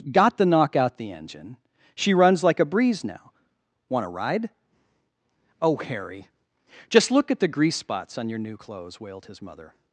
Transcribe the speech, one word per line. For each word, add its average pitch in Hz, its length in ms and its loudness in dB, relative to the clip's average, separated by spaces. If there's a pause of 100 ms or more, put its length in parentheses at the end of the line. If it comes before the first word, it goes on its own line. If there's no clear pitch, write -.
Got 190 280 4
the 196 80 4
knock 160 300 4
out 127 220 2
the 110 140 -10
engine; 78 460 -16 (360)
she - 200 0
runs 180 300 6
like 170 160 4
a 165 60 4
breeze 214 380 0
now. - 280 -12 (560)
Want 120 200 -4
a - 20 -8
ride?"" 131 400 -6 (1120)
Oh, 160 140 2
Harry, 98 520 -12 (640)
just - 220 4
look 277 180 2
at 262 100 -2
the 190 80 0
grease 156 280 0
spots 95 420 -8
on 117 100 -6
your 113 120 -8
new 110 180 -10
clothes," 92 460 -16
wailed 98 260 -16
his 101 160 -20
mother. 80 320 -18 (180)